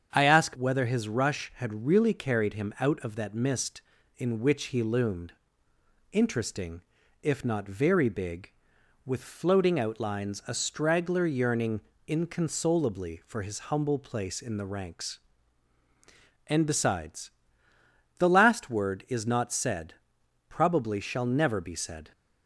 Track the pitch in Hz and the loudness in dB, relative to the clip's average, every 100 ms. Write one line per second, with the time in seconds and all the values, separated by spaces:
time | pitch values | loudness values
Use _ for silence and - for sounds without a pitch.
0 | _ 139 143 156 - 131 127 131 120 127 | _ 4 8 6 4 -4 -2 0 0 -2
1 | 107 113 139 143 - - 120 107 123 196 | -2 0 0 -2 -10 -8 -6 -4 4 4
2 | 226 - 139 117 104 101 104 - 135 156 | 4 0 0 0 0 -2 -6 0 0 0
3 | 120 107 101 110 131 123 - - _ _ | -6 -8 -6 -2 -2 -2 -4 -10 _ _
4 | _ _ 123 113 127 139 - 123 110 120 | _ _ -4 0 0 0 -2 -2 0 0
5 | 117 90 87 _ _ _ _ _ _ _ | 0 -4 -10 _ _ _ _ _ _ _
6 | _ 196 226 123 104 - 87 85 _ _ | _ 0 2 0 -4 -6 -8 -10 _ _
7 | _ _ 156 131 123 107 98 98 147 190 | _ _ -2 -2 -2 -4 -6 0 2 4
8 | 127 98 90 85 - _ _ _ _ _ | 2 0 -6 -8 -14 _ _ _ _ _
9 | - 127 - - 165 190 180 170 110 110 | -6 -6 -6 -4 4 4 4 2 0 -2
10 | 107 101 101 101 - 120 - - 151 170 | -4 -2 -4 -6 -6 -4 -6 0 2 2
11 | 175 180 175 127 123 117 113 107 _ _ | 0 0 0 2 2 2 0 -4 _ _
12 | - 156 165 - 160 - 165 170 135 95 | -4 -2 -2 -2 -4 0 0 2 0 -2
13 | 87 82 _ 117 98 104 - 151 147 143 | -8 -10 _ -8 -6 -8 -4 -2 0 -2
14 | - 113 92 - 120 104 98 101 92 - | -4 -6 -6 -8 -6 -6 -6 -8 -8 -10
15 | - - _ _ _ _ _ _ _ _ | -12 -12 _ _ _ _ _ _ _ _
16 | - - _ _ - 156 151 143 127 90 | -20 -20 _ _ 0 0 2 2 2 0
17 | 80 - - _ _ _ _ _ _ _ | -6 -14 -18 _ _ _ _ _ _ _
18 | _ _ 180 185 226 220 - 113 98 95 | _ _ 4 8 6 4 -2 0 0 -2
19 | - 123 110 120 120 - 131 90 82 - | -4 -4 0 0 0 -2 -2 -4 -8 -18
20 | _ _ _ _ _ - 170 170 113 104 | _ _ _ _ _ 0 2 2 0 -4
21 | - 131 123 131 156 104 87 82 - 80 | -4 -4 0 0 0 -2 -6 -10 -10 -10
22 | 76 _ _ _ | -16 _ _ _